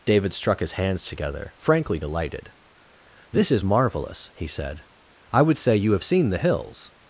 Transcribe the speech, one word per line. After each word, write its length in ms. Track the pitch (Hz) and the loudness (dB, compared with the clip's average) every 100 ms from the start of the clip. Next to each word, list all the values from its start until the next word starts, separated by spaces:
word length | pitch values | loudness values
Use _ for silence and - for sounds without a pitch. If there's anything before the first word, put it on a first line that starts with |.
David 280 | - 104 95 | 4 2 2
struck 260 | - - 98 | -2 0 -2
his 140 | 85 | -2
hands 320 | - 95 92 | -2 -2 -2
together, 480 | - - 73 71 - - | -6 -6 -6 -8 -12 -4
frankly 420 | - 160 151 82 | 0 0 0 -4
delighted. 540 | 76 82 80 - - _ _ _ _ _ _ - - | -4 -4 -6 -8 -16 _ _ _ _ _ _ -20 -4
"This 200 | - 214 | -2 2
is 140 | 113 | 2
marvelous," 680 | 95 107 127 78 64 - - | 4 2 2 -2 -8 -10 -12
he 120 | - 80 | -10 -8
said, 360 | - 69 78 - _ _ _ - | -6 -8 -10 -16 _ _ _ -2
"I 100 | 117 | 2
would 160 | 156 147 | 4 4
say 180 | - | 4
you 180 | 107 107 | 4 4
have 120 | 98 | 2
seen 260 | - 185 131 | 2 2 2
the 80 | 90 | 2
hills." 540 | 170 135 - - - _ | 0 0 -4 -12 -14 _